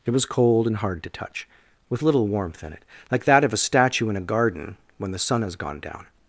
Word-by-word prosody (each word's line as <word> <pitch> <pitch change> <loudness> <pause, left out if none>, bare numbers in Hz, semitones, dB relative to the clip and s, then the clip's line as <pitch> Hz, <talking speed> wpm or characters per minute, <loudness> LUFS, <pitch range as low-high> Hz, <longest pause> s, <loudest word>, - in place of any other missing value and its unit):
It 120 - -2
was 130 +1 +2
cold 120 -4 +3
and 110 -2 -1
hard 95 -6 -5
to - - -11
touch, - - -10 0.4
with 125 +3 -5
little 140 -9 +3
warmth 100 -5 -5
in - - -12
it, - - -20 0.3
like 125 - -1
that 140 0 +7
of 140 - +1
a 110 - -2
statue 125 -2 +3
in 105 - -3
a 95 - -5
garden 110 +5 -2 0.2
when 100 -2 -7
the 95 - -8
sun 115 +5 0
has 90 -5 -6
gone 75 0 -9
down. - - -13
115 Hz, 250 wpm, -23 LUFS, 100-125 Hz, 0.4 s, that